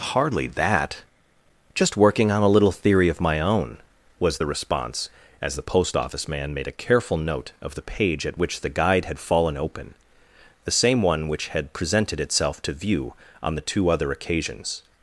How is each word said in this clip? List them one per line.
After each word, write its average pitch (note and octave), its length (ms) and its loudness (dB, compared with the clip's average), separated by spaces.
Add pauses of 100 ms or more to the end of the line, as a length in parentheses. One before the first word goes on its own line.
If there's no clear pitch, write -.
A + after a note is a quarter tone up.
"Hardly A#2 460 0
that. - 560 0 (720)
Just - 200 0
working G#2 360 6
on G#2 100 2
a G2+ 80 6
little G2+ 220 8
theory F#2+ 360 4
of E2 140 0
my D#2 180 0
own," F2 380 0 (400)
was E2 220 0
the D#2 100 -2
response, C#2 640 -4 (300)
as C#2+ 160 -6
the - 120 -10
post - 280 2
office - 320 -4
man C#2+ 260 -6
made C#2 140 -6
a - 140 -14
careful A#2 340 0
note D#2 340 -4 (100)
of D2+ 140 -10
the - 80 -10
page E2 420 -2
at D2+ 140 -6
which E2+ 220 -4
the D2+ 80 -6
Guide F2 380 0
had D#2 120 -8
fallen E2 380 0
open C#2 380 -8 (680)
the - 80 -6
same A#2+ 320 2
one D#2 240 2
which D2+ 220 -4
had D2 240 -4
presented F#2 480 0
itself D2 420 -2
to D#2 100 -4
view C#2+ 400 -2 (300)
on D#2+ 140 -2
the D2 100 -8
two F#2 220 2
other D#2 240 0
occasions. - 720 -6 (180)